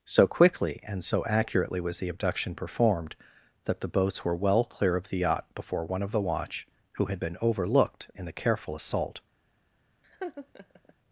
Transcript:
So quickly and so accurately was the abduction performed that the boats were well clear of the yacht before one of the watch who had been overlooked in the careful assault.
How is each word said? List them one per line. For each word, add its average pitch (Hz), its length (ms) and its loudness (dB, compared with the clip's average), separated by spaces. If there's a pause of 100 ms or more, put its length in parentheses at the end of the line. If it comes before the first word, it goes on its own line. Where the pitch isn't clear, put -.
So 98 220 6
quickly - 560 4
and 98 200 -4
so - 220 2
accurately 107 540 0
was 87 200 -2
the 90 100 -2
abduction 90 460 -2
performed 87 600 0 (500)
that - 160 -2
the 92 60 -4
boats 95 380 0
were 87 100 0
well 98 280 2
clear 92 320 0
of 92 140 -4
the 92 100 -2
yacht 82 340 0
before - 320 -6
one 92 160 -4
of 101 100 -4
the 110 100 0
watch 80 460 -4 (260)
who 101 120 0
had 95 160 -4
been 85 220 -4
overlooked 113 760 2
in 90 100 -8
the 82 60 -8
careful 101 440 -2
assault. - 440 -2 (1900)